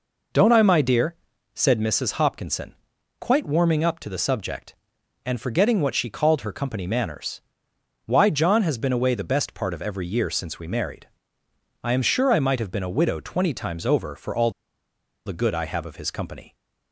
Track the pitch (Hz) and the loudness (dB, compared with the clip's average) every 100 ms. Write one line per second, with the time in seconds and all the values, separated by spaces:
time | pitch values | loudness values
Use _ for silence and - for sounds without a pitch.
0 | _ _ _ 135 202 226 208 170 127 120 | _ _ _ 4 6 6 6 4 4 2
1 | 151 _ _ _ _ - - 113 110 - | 2 _ _ _ _ -2 2 2 2 0
2 | 120 - 147 - 85 - 60 _ _ _ | -4 0 -2 -2 -6 -6 -8 _ _ _
3 | _ _ - 285 185 156 170 156 165 - | _ _ 0 0 2 2 2 2 0 -2
4 | 107 92 - 123 - 69 - _ _ _ | -8 -4 -2 -2 -4 -8 -12 _ _ _
5 | _ _ 127 123 131 113 214 220 143 - | _ _ -6 -4 -2 2 2 4 0 -2
6 | 113 - 156 156 107 - 135 101 90 120 | -6 0 2 2 -2 -4 -4 -4 -2 -2
7 | 98 76 - - _ _ _ _ _ _ | -2 -6 -10 -12 _ _ _ _ _ _
8 | - 127 202 143 165 220 180 120 131 127 | 0 4 4 2 2 2 0 0 0 0
9 | 127 110 87 139 - - 101 85 95 95 | 0 0 0 -2 -2 -4 -4 -4 -6 -4
10 | 87 113 87 - 87 - 82 117 80 - | -2 -2 -2 -4 -6 -8 -6 -4 -4 -8
11 | - _ _ _ _ _ _ _ 120 127 | -20 _ _ _ _ _ _ _ -2 0
12 | 123 - 269 190 135 135 101 101 92 107 | 0 0 2 2 2 0 -2 -2 -2 0
13 | 156 80 - 170 185 - 98 82 110 139 | 0 -2 -4 -2 -2 -2 -6 -4 0 0
14 | 78 73 - 117 117 - _ _ _ _ | -2 -8 -6 0 0 -2 _ _ _ _
15 | _ _ - 87 117 82 80 87 80 76 | _ _ -10 -2 0 0 -2 -4 -6 -10
16 | 76 - 90 71 - _ _ _ _ | -8 -6 -8 -10 -16 _ _ _ _